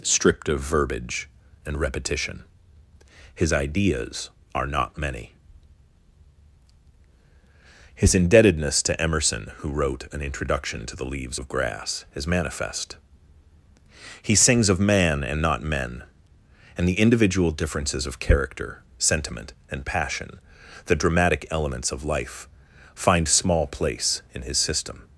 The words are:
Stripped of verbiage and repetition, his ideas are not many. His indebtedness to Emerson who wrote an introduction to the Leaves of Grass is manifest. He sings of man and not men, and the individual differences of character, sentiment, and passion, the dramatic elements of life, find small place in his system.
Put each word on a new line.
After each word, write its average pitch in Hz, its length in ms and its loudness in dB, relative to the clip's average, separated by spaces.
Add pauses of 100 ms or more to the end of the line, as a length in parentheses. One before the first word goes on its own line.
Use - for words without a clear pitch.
Stripped - 460 2
of 73 100 0
verbiage 69 680 -4 (340)
and 73 160 -6
repetition, 73 640 -6 (920)
his 78 180 2
ideas 73 760 -2 (240)
are 65 120 -2
not 69 300 -4
many. 67 380 -8 (2500)
His - 180 6
indebtedness 87 680 6
to - 180 -2
Emerson 78 560 -2
who 78 120 -8
wrote 69 440 -2
an 73 80 -8
introduction 67 640 -6
to 58 100 -12
the 64 140 -8
Leaves 65 320 -8
of 65 120 -10
Grass - 580 -6 (100)
is 73 100 -6
manifest. - 720 -4 (1200)
He - 140 0
sings 117 340 6
of 90 120 4
man 90 420 4
and 71 180 -4
not 78 220 0
men, 65 400 -4 (760)
and 87 120 2
the 90 100 0
individual 104 540 4
differences 71 560 -4
of 67 100 -10
character, - 640 0 (160)
sentiment, 60 560 -2 (160)
and 69 160 -8
passion, - 540 -6 (460)
the 85 100 2
dramatic 82 560 2
elements 71 400 -4
of 76 120 -8
life, 73 440 -4 (480)
find 85 320 2
small 82 400 2
place - 560 -4 (100)
in 65 80 -8
his 67 160 -4
system. - 460 -4 (140)